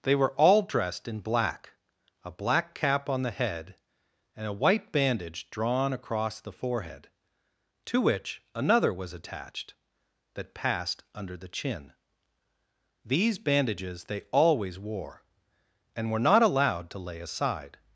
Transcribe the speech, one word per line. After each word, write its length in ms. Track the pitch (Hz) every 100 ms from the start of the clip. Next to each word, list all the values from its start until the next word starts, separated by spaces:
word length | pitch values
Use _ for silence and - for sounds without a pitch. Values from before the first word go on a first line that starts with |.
They 120 | 135
were 180 | 139 135
all 300 | - 160 208
dressed 440 | 190 123 90 - -
in 120 | 110
black, 540 | 107 117 107 - - _ _ _ _ _
a 80 | 90
black 420 | 87 101 147 170
cap 360 | - 143 139 139
on 120 | 131
the 100 | 127
head, 440 | - 117 82 82 - _ _ _ _ _
and 120 | - 107
a 60 |
white 380 | 101 143 214 -
bandage 580 | 147 135 113 85 82 -
drawn 440 | - 113 127 135
across 460 | 127 - 110 110 -
the 120 | -
forehead, 580 | - 127 120 90 71 - _ _ _ _ _ _ _
to 160 | - 254
which 420 | 190 101 - - _
another 380 | 113 143 233 156
was 200 | 92 90
attached, 600 | 87 - 80 67 - - _ _ _ _ _ _
that 200 | - 95
passed 500 | - 131 98 90 - _
under 240 | - 95 90
the 100 | 92
chin. 460 | - 143 90 69 _ _ _ _ _ _ _ _ _ _ _
These 340 | 110 143 226 208
bandages 680 | - 143 127 95 92 87
they 180 | - 104 -
always 480 | 135 165 139 95 87
wore, 440 | 104 104 73 - _ _ _ _ _ _ _
and 160 | - 113
were 80 | 110
not 220 | 131 214
allowed 480 | 220 135 139 87 85
to 80 | 101
lay 200 | 90 85
aside. 580 | 85 - 135 87 71 - _